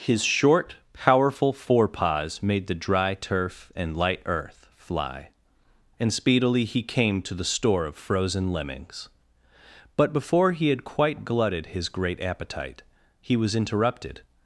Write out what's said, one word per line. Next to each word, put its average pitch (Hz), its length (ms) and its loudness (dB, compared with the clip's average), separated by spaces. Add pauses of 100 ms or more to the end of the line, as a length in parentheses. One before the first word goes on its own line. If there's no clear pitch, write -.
His 113 200 2
short, - 540 2 (160)
powerful 135 600 2
forepaws 85 880 0
made 101 240 0
the 92 80 -4
dry 95 400 0
turf - 640 -4
and 82 200 -4
light 87 300 0
earth - 500 -6
fly, 69 540 -6 (720)
and 117 120 2
speedily 123 540 2
he 117 160 -2
came 107 400 0
to - 140 -8
the 87 80 -6
store 92 420 0
of 73 100 -10
frozen 95 560 -2
lemmings. 71 580 -8 (840)
But 147 160 2
before 170 420 2
he 156 160 0
had 135 140 0
quite 147 400 -2
glutted 104 440 0
his 87 200 -6
great 90 320 -2
appetite, 71 640 -8 (400)
he 123 160 0
was 110 160 0
interrupted. 110 680 -2 (240)